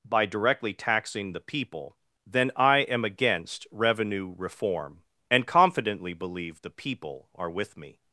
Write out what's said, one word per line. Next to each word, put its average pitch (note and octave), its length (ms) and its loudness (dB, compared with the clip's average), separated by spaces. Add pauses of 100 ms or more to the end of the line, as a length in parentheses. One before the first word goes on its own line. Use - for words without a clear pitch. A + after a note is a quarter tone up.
by G#2+ 180 4
directly G#2+ 480 0
taxing G#2+ 600 -2
the E2+ 60 -8
people, E2 580 -8 (280)
then B2+ 300 2
I C#3 240 6
am A#2+ 260 0
against G2 680 -2
revenue G#2 680 0
reform, F2 640 -4 (280)
and B2+ 180 2
confidently G#2+ 680 2
believe F2 480 -8
the - 100 -12
people D#2 640 -10
are F2 160 -6
with G2 260 -6
me. C#2+ 220 -18 (140)